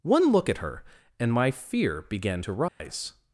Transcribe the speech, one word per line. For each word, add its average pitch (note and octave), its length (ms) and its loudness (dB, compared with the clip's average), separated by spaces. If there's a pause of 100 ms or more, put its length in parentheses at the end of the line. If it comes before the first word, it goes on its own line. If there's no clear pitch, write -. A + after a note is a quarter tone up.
One D4 300 4
look G3 180 4
at G#2+ 100 -2
her C#2 240 -8 (360)
and A#2+ 120 0
my B2 200 2
fear A#2+ 500 -2
began F#2+ 400 -4
to G2 100 -6
rise. G#2+ 640 -8 (200)